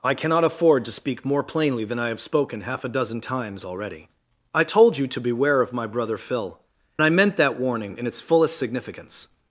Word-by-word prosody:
"I 135 - +1
cannot 160 +4 +1
afford 165 -5 +3
to 115 - -1
speak 130 +3 0
more 140 +1 0
plainly 140 -9 -2
than 120 +2 -5
I 120 - -1
have 115 -1 -5
spoken 135 -7 0
half 130 +6 -7
a 130 - -5
dozen 115 -3 -2
times 110 -6 -5
already. 90 -4 -10 0.5
I 160 - +4
told 215 +5 +6
you 140 - -1
to 130 0 -4
beware 130 +3 +2
of 125 - -3
my 120 -2 -4
brother 115 0 -4
Phil, - - -6 0.4
I 155 - +6
meant 195 +4 +4
that 145 -6 +2
warning 115 -6 -4
in 120 - -7
its 120 - -4
fullest 165 0 +4
significance. 125 -4 -4
130 Hz, 210 wpm, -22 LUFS, 115-155 Hz, 0.5 s, told